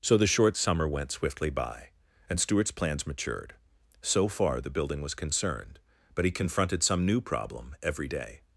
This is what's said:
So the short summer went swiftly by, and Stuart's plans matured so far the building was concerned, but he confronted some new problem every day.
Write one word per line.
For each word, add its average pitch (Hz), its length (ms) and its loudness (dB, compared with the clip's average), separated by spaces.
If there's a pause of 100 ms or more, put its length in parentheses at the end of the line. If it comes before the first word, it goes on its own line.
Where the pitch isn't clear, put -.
So - 160 6
the 104 100 6
short 110 300 4
summer 82 300 2
went 73 240 -2
swiftly 73 400 -2
by, 60 380 -6 (400)
and 98 100 0
Stuart's 104 320 2
plans 76 340 -2
matured - 480 -6 (480)
so 101 260 2
far 73 320 0
the 69 100 -8
building 73 320 -2
was 71 120 -6
concerned, 76 680 -4 (340)
but 90 100 0
he 90 80 4
confronted 95 500 0
some 90 220 2
new 107 160 4
problem 58 640 -6
every 76 260 -2
day. 64 360 -8 (140)